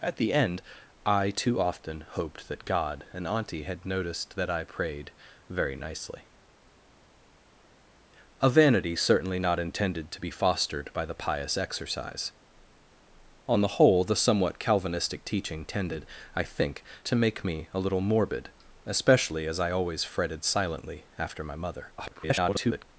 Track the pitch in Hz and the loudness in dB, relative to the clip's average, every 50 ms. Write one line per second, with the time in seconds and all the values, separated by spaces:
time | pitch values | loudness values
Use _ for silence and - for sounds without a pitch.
0 | - 180 - - 220 214 95 147 127 92 87 92 - - - - - - - - | -4 -4 -2 0 0 2 4 2 2 2 -2 -6 -8 -14 -20 -20 -20 -20 -20 -4
1 | - 104 104 101 98 101 101 - - 123 120 - 90 90 87 - - 80 78 78 | 0 2 2 2 2 0 -2 0 0 0 2 2 0 0 -2 -4 -10 -10 -10 -10
2 | 76 - - - 85 78 - - - - 87 - - - 95 87 80 73 76 69 | -10 -6 -4 -4 -4 -4 -8 -14 -10 -10 -10 -10 -4 -2 0 0 0 -2 -4 -8
3 | - - - 92 90 80 104 113 107 - - 80 73 90 92 87 - 95 95 95 | -12 -12 -8 -6 -4 -2 -2 -2 -2 -4 -8 -8 -6 -6 -8 -6 -4 -2 -2 -2
4 | 90 85 82 - - - - 98 90 87 87 82 82 - - - - 82 73 73 | -2 -4 -6 -8 -10 -8 -4 -4 -2 -2 -2 -4 -4 -6 -4 -4 -4 -4 -4 -6
5 | 71 - - - - - - - - - 92 90 82 69 67 65 73 78 78 - | -10 -12 -16 -20 -20 -20 -20 -20 -14 -6 -2 -2 -2 -2 -2 -6 -8 -8 -8 -10
6 | - - - - - - - - - - - _ - - - - _ - - - | -10 -10 -12 -14 -14 -20 -20 -20 -20 -20 -20 _ -20 -20 -20 -20 _ -20 -20 -20
7 | - - - - - - - - - - - - - - - - - - - - | -20 -20 -20 -20 -20 -20 -20 -20 -20 -20 -20 -20 -20 -20 -20 -20 -20 -20 -20 -20
8 | - - - - - - - - - 131 123 156 156 143 120 98 82 85 85 - | -20 -20 -20 -20 -20 -20 -2 2 2 6 8 8 8 8 8 6 4 0 -2 -2
9 | - - 110 90 76 92 92 92 92 90 85 85 85 85 - - 104 95 85 82 | 4 4 4 4 4 0 -2 0 2 2 2 2 0 -4 -2 0 0 0 0 -2
10 | 78 78 - - - 87 - - 101 92 87 - - - 80 73 71 - - 85 | -6 -8 -10 -8 -6 -8 -2 2 2 2 2 2 -2 -4 -4 -8 -8 -6 -6 -6
11 | 82 78 80 - - 85 78 73 73 - - 95 92 - - - - - - - | -4 -4 -6 -6 -4 -4 -2 -2 -2 -4 -2 -2 -2 -4 -4 -8 -6 -6 -6 -6
12 | 62 - - - - - - - - - - - - - - - - - - - | -8 -8 -8 -8 -8 -8 -10 -14 -20 -20 -20 -20 -20 -20 -20 -20 -20 -20 -20 -20
13 | - - - - - - - - - - 120 104 101 101 - - 160 123 95 90 | -20 -20 -20 -20 -20 -20 -20 -14 -2 0 2 2 2 0 6 6 8 8 8 6
14 | 92 92 107 - - - 110 101 92 85 - - - 120 110 101 87 87 85 85 | 4 2 2 2 4 4 4 4 2 0 0 -2 2 2 2 2 2 0 -2 -2
15 | - - - 80 - - 110 98 - - 82 78 80 - - 107 95 85 80 78 | -4 -4 -6 -8 -6 -2 -2 -2 -2 -4 -8 -8 -8 -6 -4 -4 -2 -2 -4 -6
16 | - - - - - - - 90 87 - - - - 73 69 - - - - - | -8 -12 -16 -18 -18 -6 -4 -4 -4 -4 0 -2 -2 -2 -2 -8 -14 -18 -20 -12
17 | - - 127 120 117 113 - - - 95 80 78 80 - - 95 95 98 95 92 | -2 0 2 4 4 2 0 0 -4 -2 -2 -4 -6 -4 -4 -2 0 2 0 2
18 | 95 104 110 110 101 - - 62 67 - - - - - - - - - 101 - | 2 2 4 2 2 2 -2 -6 -6 -10 -20 -20 -20 -20 -20 -16 -8 -4 -4 2
19 | - - 131 127 - - 80 78 80 78 82 90 90 87 90 92 92 87 82 80 | 6 6 6 6 6 0 -2 -2 -2 -2 0 0 0 0 2 0 0 0 -2 -4
20 | - - - - 90 80 80 78 - - - 104 98 87 80 - - 80 80 78 | -6 -4 0 0 0 0 -2 -4 -2 0 2 2 2 0 -2 -4 -6 -10 -10 -12
21 | - - - - 82 80 - - 78 76 71 78 87 87 80 - - - - - | -12 -16 -8 -6 -6 -6 -6 -8 -8 -8 -6 -6 -6 -6 -6 -8 -12 -14 -14 -12
22 | - - - - - 160 139 95 90 87 98 - - 120 - - - - - | -14 -14 -12 -10 -2 0 2 2 2 2 2 2 0 0 -2 -2 -8 -16 -20